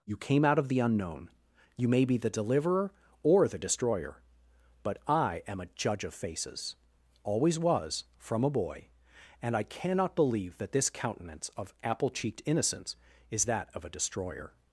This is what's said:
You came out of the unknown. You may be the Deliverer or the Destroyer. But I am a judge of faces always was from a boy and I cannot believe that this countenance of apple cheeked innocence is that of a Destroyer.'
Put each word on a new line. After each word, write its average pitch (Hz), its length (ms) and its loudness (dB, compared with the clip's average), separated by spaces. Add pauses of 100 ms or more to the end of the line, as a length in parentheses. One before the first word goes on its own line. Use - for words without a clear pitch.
You 104 120 -6
came 143 260 2
out 147 160 6
of 143 80 -2
the 131 120 2
unknown. 95 500 0 (480)
You 120 100 2
may 123 180 6
be 127 120 2
the 113 120 0
Deliverer 147 640 0 (320)
or 165 240 6
the 95 120 -6
Destroyer. 90 640 -2 (640)
But 101 240 -2
I 135 400 0
am 98 120 -6
a 87 160 -8
judge 107 280 -2
of 87 100 -8
faces - 640 -8 (480)
always 151 360 2
was 135 460 0 (120)
from 113 260 -2
a 143 60 4
boy 92 380 -4 (540)
and 117 160 -2
I 107 60 0
cannot 185 520 -2
believe 113 420 0
that - 160 -6
this 135 180 2
countenance 87 680 -8
of 101 160 -10 (100)
apple 117 260 0
cheeked - 360 -6
innocence 147 520 -2 (340)
is 110 140 2
that 110 280 0
of 90 120 -8
a 85 40 -12
Destroyer.' 90 640 -6 (200)